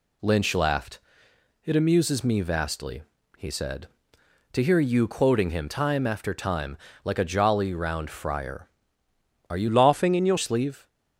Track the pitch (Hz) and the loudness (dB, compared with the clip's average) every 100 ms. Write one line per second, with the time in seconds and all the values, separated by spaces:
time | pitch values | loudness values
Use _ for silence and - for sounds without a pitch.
0 | _ _ 101 107 98 92 78 71 - - | _ _ 2 2 2 2 2 0 -4 -20
1 | _ _ _ _ _ _ - 156 160 170 | _ _ _ _ _ _ -2 0 4 2
2 | - 135 120 107 87 80 73 - 69 62 | 2 -2 0 0 0 -2 -2 -6 -10 -12
3 | - _ _ _ 78 - 71 69 - _ | -16 _ _ _ -10 -6 -6 -8 -14 _
4 | _ _ _ _ _ - 131 180 139 120 | _ _ _ _ _ -2 2 2 4 2
5 | 113 - 135 120 87 82 73 - 147 143 | 0 2 4 4 0 -2 -6 -4 -2 -2
6 | 127 107 - 92 98 85 69 71 - - | -2 -4 -6 -6 -4 -4 -4 -10 -20 -10
7 | 98 101 85 92 107 104 98 87 82 80 | -6 -4 -2 2 2 2 0 -2 -4 -4
8 | 78 - 78 73 65 67 - _ _ _ | -6 -8 -6 -4 -6 -12 -16 _ _ _
9 | _ _ _ _ _ 92 110 117 131 143 | _ _ _ _ _ -4 2 6 6 4
10 | 180 180 185 185 - 117 139 139 _ _ | 2 2 2 0 0 -2 -2 -8 _ _
11 | _ | _